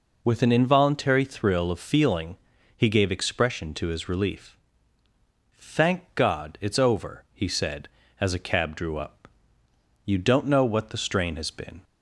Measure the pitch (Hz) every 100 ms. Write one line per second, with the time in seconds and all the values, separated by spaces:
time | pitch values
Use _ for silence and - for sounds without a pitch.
0 | _ _ 120 117 120 120 127 139 143 147
1 | 139 131 135 - 104 90 87 87 - 151
2 | 147 87 80 92 _ _ _ _ 117 107
3 | 98 92 - - 123 - 80 73 87 82
4 | - 90 98 82 - _ _ _ _ _
5 | _ _ _ _ _ _ - - 160 180
6 | _ - 117 78 78 - 107 - 127 98
7 | - - _ _ 92 - 85 71 - _
8 | _ _ 98 90 - 92 78 76 82 76
9 | 73 _ - _ _ _ _ _ _ _
10 | - 98 95 131 135 139 127 110 110 113
11 | - 101 87 78 78 - - 85 _ _